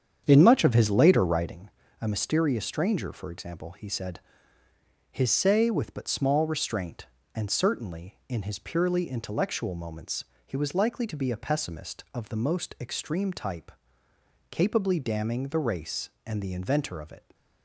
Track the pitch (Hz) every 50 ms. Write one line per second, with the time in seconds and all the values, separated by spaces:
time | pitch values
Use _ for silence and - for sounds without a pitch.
0 | _ _ _ _ _ - 143 139 170 220 254 - - 143 113 117 113 107 101 107
1 | 139 175 180 123 95 85 85 82 85 87 - 85 92 - _ _ _ _ _ _
2 | 117 107 104 - - - 156 160 165 151 127 110 - - - - 165 214 220 151
3 | 107 78 - - - 82 85 - - 85 90 87 87 82 85 - - 101 - -
4 | 92 92 87 - _ _ _ _ _ _ _ _ _ _ _ _ _ _ _ _
5 | _ _ _ - 131 123 - - - 190 208 220 226 233 220 165 113 - _ -
6 | - - - - 139 135 143 151 160 156 156 147 - - - 98 90 85 - -
7 | - _ _ _ _ _ _ 117 110 101 - - - 202 233 - 113 92 85 82
8 | 87 95 _ _ _ _ 127 113 87 101 104 - _ - - 170 180 180 180 180
9 | 180 135 131 117 - - 104 123 190 196 - - 120 101 87 85 85 82 80 80
10 | 80 - - - - _ _ _ _ _ - 139 147 143 - 180 208 240 233 -
11 | 240 220 - 139 139 127 117 - - - 151 151 - - 85 80 92 - - -
12 | - _ - 127 110 - 117 107 113 143 170 185 - - - _ 127 - - -
13 | - - 151 185 202 196 180 - - 101 90 82 - - - _ _ _ _ _
14 | _ _ _ _ _ _ _ _ _ _ - - 175 208 - 220 190 190 185 165
15 | 127 117 110 107 107 113 117 123 135 139 160 160 147 120 95 85 78 - - -
16 | - - _ _ _ 117 110 104 98 95 90 92 92 104 139 151 143 - 101 78
17 | 76 - - - _ _ - _ _ _ _ _